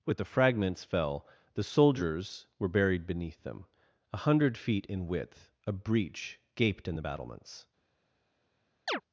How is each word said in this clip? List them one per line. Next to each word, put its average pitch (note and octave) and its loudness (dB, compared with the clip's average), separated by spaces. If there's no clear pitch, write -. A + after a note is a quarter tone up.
With - 0
the G2+ -4
fragments A2 2
fell D2 -2
the G#2 -2
soldiers; G2+ 2
were G2+ 0
buried F#2 2
beneath E2+ -6
them. F2 -12
A G#2 -6
hundred D3+ 2
feet G2+ -2
in F#2 -6
width E2 -6
a G#2+ -2
breach G2+ -4
gaped G#2+ 0
in E2+ -4
the D#2+ -6
battlements. C2 -10